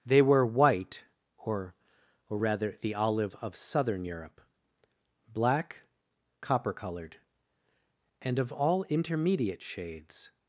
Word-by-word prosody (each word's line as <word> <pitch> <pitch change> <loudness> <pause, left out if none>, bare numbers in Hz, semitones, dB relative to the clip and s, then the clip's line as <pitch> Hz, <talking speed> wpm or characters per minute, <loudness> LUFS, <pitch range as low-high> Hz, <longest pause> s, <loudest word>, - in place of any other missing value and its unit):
They 135 +3 +8
were 135 -2 +7
white, 120 -5 +3 0.3
or 95 -4 -5 0.5
or, 105 - -4
rather, 105 -1 -1
the 110 -1 -3
olive 110 -1 0
of 110 -5 -7
southern 115 - -2
Europe, 85 -2 -10 0.9
black, 125 +7 0 0.6
copper - - 0
colored, 85 -3 -10 1.0
and 130 0 -1
of 130 -2 -1
all 170 +7 +1
intermediate 160 - 0
shades. 80 -4 -11
110 Hz, 110 wpm, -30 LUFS, 95-140 Hz, 1.0 s, They